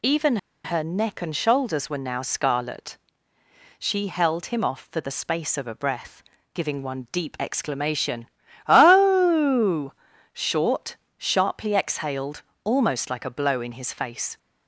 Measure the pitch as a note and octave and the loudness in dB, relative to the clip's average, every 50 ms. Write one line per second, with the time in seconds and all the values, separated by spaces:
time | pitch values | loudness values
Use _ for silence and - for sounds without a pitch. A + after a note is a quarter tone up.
0 | - C4 C#4+ D4+ - D4 B3 G#3 _ _ _ _ - - E3+ E3 D#3 D#3+ F3 G3 | 2 0 0 2 2 0 0 0 _ _ _ _ -8 -4 -2 -2 -2 -2 -2 -2
1 | A3 A3 - - F3 D#3+ D3+ - - A3 A#3+ C#4 C4+ G3+ E3+ C#3+ - - D3 C#3 | -2 -2 -4 -6 -6 -6 -4 0 2 4 4 4 2 0 -2 -4 -4 -4 -6 -6
2 | C3+ C3 B2 B2 C3 - - - - C3+ B2 B2 B2 A#2+ B2 - _ - - _ | -4 -4 -4 -4 -4 -6 -4 0 2 2 2 2 0 -4 -10 -10 _ -16 -18 _
3 | _ _ _ _ _ _ _ _ _ _ _ _ - - _ _ - - - G3+ | _ _ _ _ _ _ _ _ _ _ _ _ -20 -20 _ _ -6 -4 -2 -2
4 | G3+ F#3+ - F3+ F3 D#3+ D#3+ E3+ - - A#3+ A#3 F3+ B2+ C3+ - - _ - D#3+ | -4 -4 0 2 2 2 2 -2 -4 -4 -2 -2 0 -2 -2 -4 -14 _ -6 -6
5 | - C#3 - - - - E3 E3+ D#3 - - D3 B2 A#2+ A2 _ - C#3 B2+ A#2 | -4 -4 -8 -8 -4 -4 -4 -4 -4 -6 -6 -6 -6 -6 -8 _ -2 -2 -2 -4
6 | - - - - _ _ _ _ _ _ _ - D3+ D3+ C#3+ C#3 C3+ C3 C3 C3 | -8 -18 -20 -20 _ _ _ _ _ _ _ -4 -4 -4 -4 -4 -6 -6 -8 -8
7 | B2 _ - F3+ E3+ - - - C#3+ - - - - - C#3+ C#3 D3 D#3 D#3 - | -10 _ -6 -6 -6 -6 -6 -6 -6 -4 -4 -6 -6 -6 -4 -4 -2 -2 -2 -2
8 | - - B2 A#2 A#2 _ _ _ _ _ - - - - D#3+ G#3+ C#4+ E4+ F#4 G4 | -4 -4 -4 -6 -8 _ _ _ _ _ -20 -14 2 6 8 10 10 10 10 8
9 | G4 G4 F#4+ F#4+ F#4 F4 E4+ D#4 D4+ C#4+ C4+ B3 A3+ G3 E3+ D#3 C#3+ C3+ _ _ | 8 6 4 4 4 4 4 4 2 2 4 4 4 2 2 0 -2 -6 _ _
10 | _ _ _ _ _ _ _ - - - - D#3 D#3 G#3 C4 - _ - - _ | _ _ _ _ _ _ _ -6 -6 -2 0 2 2 2 0 -2 _ -12 -16 _
11 | _ _ _ _ - - - G3 F#3 G3+ - - A3 G#3+ G#3 G3 - - - - | _ _ _ _ -6 0 2 2 2 2 -2 -4 -4 0 0 0 0 -2 -6 -6
12 | - D3+ C#3 C3+ C3+ C#3+ D3+ - _ _ _ _ _ G#3 A#3+ C#4 B3 E3 C3 A#2 | -4 -4 -4 -4 -4 -6 -8 -12 _ _ _ _ _ 0 2 2 2 2 0 -2
13 | - - B2+ A#2+ - C3+ B2 - C#3+ C#3+ C3+ B2 A#2+ A#2+ A#2 A#2+ B2+ - - - | -4 -6 -6 -6 -6 -8 -4 0 0 0 0 0 -4 -6 -8 -8 -10 -10 -6 -6
14 | C#3 A#2+ A#2+ - - - - _ _ _ _ _ _ | -8 -8 -6 -8 -10 -10 -10 _ _ _ _ _ _